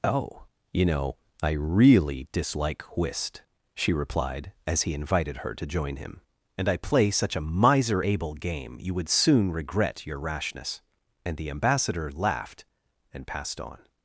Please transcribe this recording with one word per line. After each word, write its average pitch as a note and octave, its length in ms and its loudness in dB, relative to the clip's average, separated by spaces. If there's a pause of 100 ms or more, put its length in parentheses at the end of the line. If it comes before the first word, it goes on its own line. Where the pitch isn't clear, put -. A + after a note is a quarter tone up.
Oh, - 420 -2 (260)
you F2+ 140 4
know, C#2 320 0 (240)
I D#2 80 2
really D#2 800 6
dislike D2+ 640 -4
whist," - 460 -4 (320)
she - 180 0
replied C#2+ 640 -4 (120)
as D#2+ 180 0
he D#2+ 100 -2
invited D2+ 440 -2
her A1+ 160 -8
to - 120 -8
join C#2+ 320 -4
him," - 240 -14 (360)
and F#2+ 120 0
I F#2 80 0
play A#2 320 2
such - 260 -2
a D#2+ 60 -2
miser A2 600 4
able F2 360 -2
game D2+ 440 -6
you F2+ 140 -6
would F2 160 -4
soon A#2 400 4
regret E2 560 -2
your D2 140 -6
rashness.'' D2 640 -8 (420)
And E2+ 120 -4
the D2+ 120 -6
Ambassador D#2+ 600 -2
laughed D#2 540 -4 (480)
and C2+ 120 -12
passed - 320 -8
on. A#1 200 -12 (260)